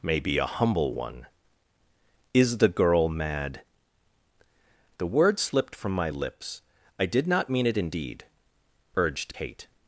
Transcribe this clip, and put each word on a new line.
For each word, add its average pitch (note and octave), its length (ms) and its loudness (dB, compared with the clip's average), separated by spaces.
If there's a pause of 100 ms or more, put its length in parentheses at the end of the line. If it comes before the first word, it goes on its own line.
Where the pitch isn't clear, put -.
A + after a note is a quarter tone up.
May D#2+ 160 0
be D2 180 0
a C#2 80 2
humble E2+ 480 0
one! A#1+ 340 -8 (1040)
Is B2 240 4
the A2 100 6
girl E2+ 420 4
mad?' D2+ 520 -4 (1400)
'The F2+ 100 -4
word A2 320 2
slipped - 360 -2
from - 160 -4
my F2+ 180 0
lips, C#2 540 -8 (380)
I F#2+ 60 2
did B2 220 0
not F3+ 220 0
mean B2+ 180 0
it A2 100 0
indeed,' D#2+ 480 -4 (680)
urged E2 400 -2
Kate. - 380 -10 (200)